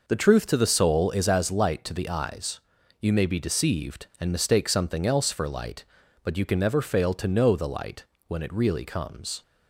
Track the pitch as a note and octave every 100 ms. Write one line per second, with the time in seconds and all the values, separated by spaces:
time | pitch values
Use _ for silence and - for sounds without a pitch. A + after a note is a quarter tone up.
0 | _ A2+ - A3 - C3 A2+ - F2 D#2
1 | F2+ G2 F#2 F#2 F2 F#2+ G2+ D#2 - E2
2 | F2+ E2 B1+ - - - _ _ _ _
3 | G#2+ G#2 F#2+ F2 D#2+ - E3 F2 B1+ -
4 | - _ F2 F2 - A2+ - G2 F2 E2
5 | G2 C#3 - - D2 C2 A#1 - - _
6 | _ _ - E2+ G2 F#2 G2+ D3 - G2+
7 | F2+ F2+ G2 F#2+ B2 E2+ D2 C2 - -
8 | - _ _ E2+ D2+ G2+ A#2 D#2+ - F2+
9 | - - F2 - _ _